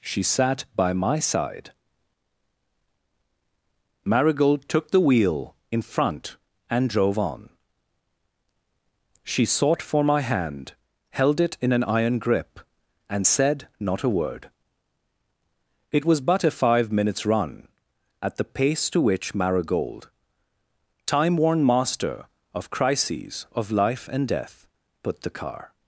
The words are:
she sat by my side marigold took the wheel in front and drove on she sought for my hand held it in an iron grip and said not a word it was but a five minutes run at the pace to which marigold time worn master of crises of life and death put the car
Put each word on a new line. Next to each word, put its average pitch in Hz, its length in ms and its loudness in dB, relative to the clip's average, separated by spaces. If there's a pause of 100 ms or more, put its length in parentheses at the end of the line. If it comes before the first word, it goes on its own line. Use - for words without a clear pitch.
she - 220 -4
sat 131 420 0 (100)
by 92 180 2
my 98 260 0
side 76 520 -4 (2250)
marigold 143 640 2
took - 220 0
the 190 160 4
wheel 95 500 2 (160)
in 113 120 -2
front - 540 -4 (320)
and 123 200 0
drove 98 300 2
on 78 300 -6 (1700)
she - 220 0
sought 151 360 0
for 147 220 0
my 147 180 2
hand 82 520 -6 (380)
held 147 280 2
it 170 220 0
in 127 100 2
an 123 120 2
iron 113 340 0
grip 113 420 -2 (480)
and 101 200 -2
said 143 420 0 (120)
not 95 240 -2
a 120 120 0
word 73 340 -4 (1400)
it 147 140 0
was 160 160 4
but 170 240 0
a 156 60 4
five 120 400 2
minutes 104 340 0
run 90 420 0 (560)
at 98 140 -4
the - 80 -2
pace 143 460 -2
to 143 100 0
which 101 340 0
marigold 87 760 -2 (960)
time 160 300 2
worn 160 300 2
master 123 640 0 (280)
of 92 160 -8
crises 127 840 -2
of 107 180 -4
life 107 400 0
and 135 160 -2
death - 400 -6 (360)
put - 200 -6
the - 80 -4
car - 420 -12 (140)